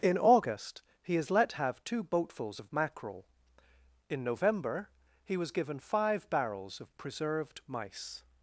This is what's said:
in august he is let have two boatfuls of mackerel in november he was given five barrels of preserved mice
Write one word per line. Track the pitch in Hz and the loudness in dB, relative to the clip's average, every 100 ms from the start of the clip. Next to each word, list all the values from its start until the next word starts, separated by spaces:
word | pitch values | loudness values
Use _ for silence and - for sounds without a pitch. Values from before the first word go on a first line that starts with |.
in | 190 180 | 4 6
august | 214 240 131 104 - - _ _ | 8 8 6 -6 -8 -16 _ _
he | - | -2
is | 170 143 | -2 2
let | 196 240 | 2 2
have | - 135 120 | 0 -2 -4
two | - 233 | -6 -6
boatfuls | 175 170 165 - 110 101 | 0 0 -2 -6 -8 -8
of | 104 | -6
mackerel | 147 151 - 110 95 - _ _ _ _ - - _ _ | -2 -2 -4 -10 -10 -16 _ _ _ _ -20 -20 _ _
in | 139 | -4
november | 123 117 196 214 120 147 202 _ _ _ | -2 2 2 2 -4 -6 -8 _ _ _
he | - 185 | -6 -4
was | 165 | -2
given | 180 143 143 | -2 -4 -6
five | - 214 214 208 - | -2 0 2 0 0
barrels | 156 120 98 95 - | 0 0 -4 -10 -12
of | 107 - | -16 -12
preserved | 143 - 156 156 139 - - | -12 -6 -4 -2 -6 -12 -10
mice | 123 101 - - - _ _ | -8 -8 -12 -14 -14 _ _